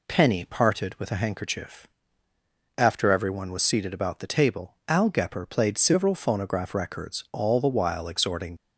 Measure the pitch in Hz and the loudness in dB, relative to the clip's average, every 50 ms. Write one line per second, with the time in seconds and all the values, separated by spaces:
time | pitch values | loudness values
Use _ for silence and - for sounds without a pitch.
0 | _ - - - 160 127 101 87 87 _ - - 120 110 110 - 107 92 - _ | _ -2 2 4 4 4 4 0 -4 _ 0 2 2 2 2 0 -6 -8 -6 _
1 | 101 - 110 90 113 110 95 - 104 - - 104 - - - - - _ _ _ | -8 -6 -2 -2 -2 -2 -2 -6 -6 -8 -8 -8 -10 -14 -18 -20 -20 _ _ _
2 | _ _ _ _ _ _ _ _ _ _ _ _ _ _ _ - 123 110 - - | _ _ _ _ _ _ _ _ _ _ _ _ _ _ _ 4 4 4 4 4
3 | - 104 95 95 107 95 98 98 95 92 90 92 - - - 110 95 92 95 90 | 4 4 4 4 2 -2 -2 -4 -6 -8 -6 -4 -2 0 0 0 -2 -2 -4 -4
4 | 98 90 85 _ - - - - 147 123 95 - 90 - _ _ _ - 156 180 | -4 -4 -4 _ -8 -2 2 2 2 2 2 -4 -12 -12 _ _ _ 0 0 2
5 | 214 220 - - 87 - - 90 90 _ - - 113 104 104 - - - 196 185 | 2 2 0 0 -2 -2 -6 -10 -10 _ 0 2 2 2 2 0 2 2 2 4
6 | 196 196 190 - - 131 110 98 98 95 - 92 90 - - 101 90 - - - | 2 0 -2 0 0 0 0 0 0 -2 -2 -2 -2 -2 -4 -4 -4 -4 -8 -10
7 | 82 - - - - _ - - 107 107 117 127 131 139 131 113 90 85 82 82 | -10 -10 -10 -14 -12 _ -6 -2 0 2 2 2 2 2 2 2 0 0 0 -2
8 | 82 85 82 - - 95 90 85 90 87 87 - _ _ _ | -6 -6 -2 -2 -2 -2 -2 -4 -6 -8 -10 -14 _ _ _